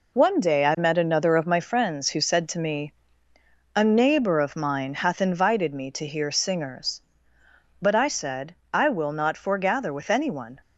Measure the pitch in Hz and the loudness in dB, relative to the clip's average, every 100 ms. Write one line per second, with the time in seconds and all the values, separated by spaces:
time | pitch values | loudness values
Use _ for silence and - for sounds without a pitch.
0 | _ 233 330 381 175 143 143 160 170 165 | _ 2 2 4 2 2 2 2 2 2
1 | 165 160 165 160 160 175 - 240 214 143 | 2 2 4 2 2 -2 0 -2 -2 -4
2 | 139 156 - 175 170 175 160 147 147 _ | -6 -4 0 -2 -2 -6 -4 -4 -8 _
3 | _ _ _ _ _ _ _ 208 214 220 | _ _ _ _ _ _ _ 2 4 6
4 | 262 302 220 160 143 160 147 139 135 139 | 4 4 2 2 0 -2 -2 -2 -4 -2
5 | 180 170 190 170 190 226 160 139 135 - | -2 0 -2 2 2 2 -2 -4 -10 -8
6 | 151 151 147 - - 185 135 127 - - | -8 -4 -2 -2 -2 -4 -6 -8 -10 -10
7 | _ _ _ _ _ _ _ _ 196 214 | _ _ _ _ _ _ _ _ 0 2
8 | 285 - 143 131 151 - _ 180 294 196 | 0 -2 -6 -6 -10 -16 _ 0 2 2
9 | 147 151 151 156 196 196 185 247 208 139 | -2 0 -2 -2 -4 0 0 0 -4 -8
10 | - 226 302 143 117 131 _ | -2 -2 0 -6 -12 -18 _